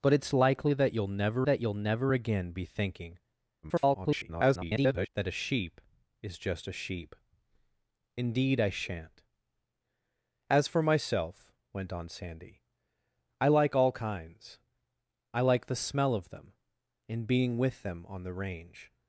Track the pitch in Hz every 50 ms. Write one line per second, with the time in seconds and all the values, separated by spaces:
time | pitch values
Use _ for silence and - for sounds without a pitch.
0 | - 135 143 143 - - - 131 127 131 135 - - 147 143 135 139 127 - 113
1 | 101 98 101 101 101 107 110 127 131 143 139 - 117 110 104 104 104 107 110 117
2 | 131 135 131 123 110 117 107 98 90 87 87 92 90 - _ - 104 95 90 -
3 | 87 82 85 - _ _ _ _ _ _ _ _ - 78 175 170 - 139 139 98
4 | 95 - 147 - - 87 82 85 117 135 135 - 95 82 98 117 139 131 127 -
5 | 98 - _ - 98 92 - - - - 143 123 92 82 _ - _ _ _ _
6 | _ _ _ _ - 101 87 - - 104 87 - - 101 92 - - - 95 87
7 | 82 - - _ _ _ _ _ _ _ _ _ _ _ _ _ _ _ _ _
8 | _ _ _ 123 123 120 113 127 131 131 135 120 107 101 95 - - - 92 82
9 | 82 - _ _ _ _ _ _ _ _ _ _ _ _ _ _ _ _ _ _
10 | _ _ _ _ _ _ _ _ _ _ 135 143 143 - - 165 156 156 156 147
11 | - - 120 95 82 85 - _ _ _ _ _ _ _ - 98 95 90 95 85
12 | 85 85 - - 92 85 82 82 85 - 95 _ _ _ _ _ _ _ _ _
13 | _ _ _ _ _ _ _ _ 127 143 151 151 147 143 - 135 131 131 - -
14 | 117 107 104 90 80 82 82 _ - - - _ _ _ _ _ _ _ _ _
15 | _ _ _ _ _ _ - 120 127 127 127 123 - - 127 - - - - 139
16 | 139 135 120 101 90 - - 69 - - _ _ _ _ _ _ _ _ _ _
17 | _ - 113 117 113 107 127 127 127 123 120 117 127 131 - - - 98 87 85
18 | 82 85 98 92 90 92 90 92 98 98 92 82 85 85 - - - _ _ _
19 | _